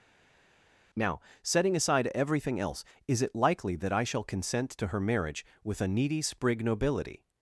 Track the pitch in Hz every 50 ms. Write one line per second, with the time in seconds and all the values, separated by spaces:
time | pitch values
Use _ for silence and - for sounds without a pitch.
0 | _ _ _ _ _ _ _ _ _ _ _ _ _ _ _ _ _ _ _ 107
1 | 110 98 78 - - - - _ _ - - 170 180 196 185 160 - - 147 135
2 | 123 - - 120 143 143 156 147 - 139 127 92 98 82 - - - - - _
3 | _ - 131 110 131 - - 117 117 151 175 - - 98 87 80 92 95 95 104
4 | 120 - - 120 104 - - 95 92 - - 120 131 127 - - 110 92 - 101
5 | 98 104 120 110 85 78 73 - - - - _ _ 107 98 - 104 92 95 113
6 | 135 143 156 156 151 - - _ 131 123 120 113 110 117 113 104 131 143 139 95
7 | - - - - _ _ _ _